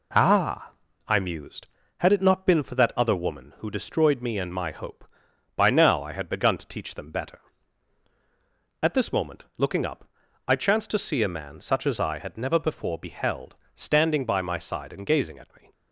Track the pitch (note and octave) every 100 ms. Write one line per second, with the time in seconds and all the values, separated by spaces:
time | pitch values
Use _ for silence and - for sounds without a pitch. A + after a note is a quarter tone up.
0 | _ G#2 C#3+ G3+ C#3+ - - _ _ _
1 | - G#2+ F#2 E2 C#2 - - _ _ _
2 | F#3 G3+ F#3 - - E3 C3+ B2+ A#2+ -
3 | A2+ F#2 F2 D2 D2+ - G#2+ G2+ - -
4 | D#3 C3+ A#2+ G#2 F2+ F#2 E2+ D#2+ E2+ -
5 | - _ _ _ _ - G#2 C3+ D#3 D#2
6 | D2 D#2+ E2+ G2 A2+ F#2 - A2 - -
7 | D2+ E2+ D#2+ - _ _ _ _ _ _
8 | _ _ _ _ _ _ _ _ - C4+
9 | - A2 D#2 - - - C3+ F3 F2+ -
10 | - _ _ _ - C3 - G#3+ - G#3
11 | - C#3 G2+ E2+ D2 D#2+ - C3+ D3 A2+
12 | E2 D2+ F#2+ - B2+ D#3+ D#3 - F#2+ E2
13 | F2 - B2+ D2 B1+ _ _ - - D3+
14 | D#3+ D3+ A2+ G2 F2+ F2 - D2+ C#2+ E2
15 | G2+ D3+ E2+ C#2 - _ _ _ _